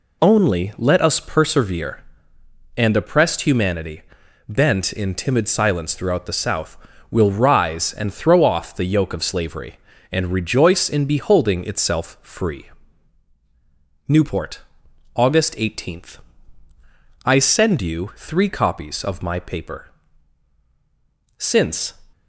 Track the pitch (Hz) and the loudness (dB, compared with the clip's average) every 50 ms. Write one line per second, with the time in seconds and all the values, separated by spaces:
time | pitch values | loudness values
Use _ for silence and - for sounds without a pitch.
0 | _ _ _ _ 151 185 220 214 190 135 92 87 87 104 - - 113 127 - - | _ _ _ _ 4 6 6 6 4 4 2 0 -2 -4 -6 0 2 4 4 4
1 | - 160 - - - - - 156 156 - - 147 117 95 90 85 78 69 - - | 4 2 0 -2 -8 -2 0 2 2 2 2 0 0 0 -4 -6 -6 -8 -10 -14
2 | - - - _ _ _ - - - - - - - - - - 117 110 104 107 | -20 -20 -20 _ _ _ -20 -20 -20 -20 -20 -20 -20 -12 -2 0 0 2 2 0
3 | - - - 151 165 175 - - - 151 135 120 104 92 87 82 80 82 78 - | -2 0 2 2 2 2 -2 -2 0 0 0 2 0 0 -2 -4 -8 -10 -12 -14
4 | - - - _ - - _ _ _ - 107 127 147 151 107 95 90 - - 113 | -18 -20 -20 _ -20 -20 _ _ _ -6 0 0 2 2 2 0 -2 -4 -6 -4
5 | 101 95 90 - - 143 131 120 107 - - - 110 107 92 87 80 80 - - | -4 -4 -4 -4 -4 0 0 0 0 -2 -2 0 0 0 0 -2 -4 -8 -8 -6
6 | 90 92 90 90 - - - - - 123 101 80 78 - - - - - - - | -4 -4 -4 -4 -6 -6 -8 -6 -4 -4 -4 -4 -6 -10 -16 -20 -20 -20 -20 -20
7 | - _ - 113 107 101 98 104 120 139 139 107 87 82 80 85 - - - - | -14 _ 2 4 4 4 4 2 2 4 4 2 2 0 -4 -6 -6 -6 -6 -6
8 | 107 101 - - - 156 175 180 156 123 87 85 - - - - 92 92 101 101 | -6 -6 -6 -2 2 4 6 6 6 4 2 0 -6 -8 -6 -6 -4 0 0 0
9 | 95 - - 82 - - - 90 82 80 - 76 64 58 - _ _ _ - - | 0 -2 -4 -6 -6 -4 -4 -4 -6 -6 -8 -12 -12 -14 -16 _ _ _ -20 -20
10 | _ _ - 95 92 87 92 95 87 - - 127 151 180 190 - - - - 147 | _ _ -4 -4 -2 0 -2 -2 -2 0 2 4 4 4 4 2 -2 -2 -2 -2
11 | 143 135 147 139 - - 208 190 113 107 92 87 85 - 98 - - - 87 82 | 0 0 -2 -4 2 4 4 4 4 2 -2 -2 -4 -6 -6 -4 -4 -2 -2 -4
12 | 82 - - _ _ - - - 95 85 73 67 - - - - - _ _ _ | -4 -8 -16 _ _ -20 -8 -6 -6 -6 -6 -8 -16 -20 -20 -20 -20 _ _ _
13 | _ _ _ _ _ _ _ _ _ _ _ _ _ _ _ _ _ _ _ _ | _ _ _ _ _ _ _ _ _ _ _ _ _ _ _ _ _ _ _ _
14 | _ - 143 156 151 - - 92 78 - - - - _ _ - _ - - - | _ 2 4 4 4 2 -2 -4 -4 -6 -12 -18 -18 _ _ -20 _ -20 -20 -20
15 | _ - - - 120 131 151 160 151 - - - 110 110 - - - - 82 85 | _ -8 0 2 2 4 4 2 2 0 -4 -4 -4 -4 -4 -8 -12 -12 -12 -12
16 | - - - - - - _ - - - - - - - - - - - _ _ | -16 -20 -20 -20 -20 -20 _ -20 -20 -20 -20 -20 -20 -20 -20 -20 -20 -20 _ _
17 | _ _ - _ _ 127 135 139 135 - - - 214 226 196 123 98 82 80 82 | _ _ -20 _ _ 2 2 4 4 2 2 2 2 2 2 0 -2 -4 -4 -4
18 | 92 104 - - - - 156 175 208 196 - - 123 - - - 78 76 - - | -6 -8 -10 -18 -12 -2 0 0 0 0 0 0 0 0 0 -4 -10 -12 -10 -6
19 | - 98 90 - 90 87 87 90 - - - 82 - - 73 65 - - _ _ | -6 -6 -6 -4 -4 -4 -4 -4 -6 -6 -10 -8 -8 -10 -14 -14 -14 -20 _ _
20 | _ _ _ _ _ _ _ _ _ _ _ _ _ _ _ _ _ _ _ _ | _ _ _ _ _ _ _ _ _ _ _ _ _ _ _ _ _ _ _ _
21 | _ _ _ _ _ _ _ _ - - - 226 156 90 - - - - - - | _ _ _ _ _ _ _ _ -8 0 2 2 2 2 -4 -8 -10 -10 -12 -16
22 | - - _ _ _ | -20 -20 _ _ _